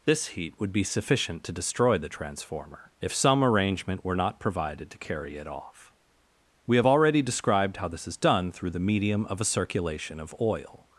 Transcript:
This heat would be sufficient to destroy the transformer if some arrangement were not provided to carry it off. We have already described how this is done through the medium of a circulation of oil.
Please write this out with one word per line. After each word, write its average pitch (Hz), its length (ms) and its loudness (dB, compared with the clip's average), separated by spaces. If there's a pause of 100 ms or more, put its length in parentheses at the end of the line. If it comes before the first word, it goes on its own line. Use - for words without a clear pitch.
This 151 240 2
heat 85 300 -8
would 104 120 -2
be 98 120 2
sufficient 98 600 -2
to - 80 -8
destroy 98 480 2
the 73 100 -6
transformer - 840 -10 (100)
if - 120 -4
some 139 300 4
arrangement 98 600 2
were 92 120 -2
not 90 240 0
provided 80 500 -4
to - 80 -20
carry 73 400 -8
it 73 80 -12
off. - 480 -12 (720)
We 117 120 4
have 120 100 6
already 151 360 6
described 101 560 2
how 92 100 -4
this 85 200 -8
is 85 80 -8
done 98 340 2
through 90 200 -6
the 87 100 -4
medium 104 460 2
of 98 160 -4
a - 80 0
circulation 82 680 -4
of 78 220 -10
oil. 104 460 -2 (140)